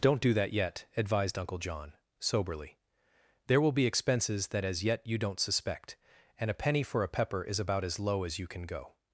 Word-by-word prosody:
"Don't 135 -1 +6
do 125 -3 +5
that 100 -3 +1
yet," 95 -5 -1
advised 100 -3 +1
Uncle 90 -1 -5
John, 80 -4 -7 0.3
soberly. 75 -3 -1 0.7
"There 130 +2 +6
will 155 0 +5
be 135 -1 +4
expenses 110 -4 +2
that 100 -2 -2
as 95 -1 -2
yet 115 +1 +1
you 115 0 -1
don't 100 -4 -3
suspect, - - 0 0.4
and 110 - -1
a 105 - 0
penny 145 0 +2
for 135 - 0
a - - -1
pepper - - -2
is 105 +1 -2
about 100 -2 -1
as 90 0 -3
low 100 -2 0
as 85 -2 -4
you 90 -2 -7
can 90 -1 -10
go." 85 - -9
100 Hz, 210 wpm, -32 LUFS, 90-115 Hz, 0.7 s, Don't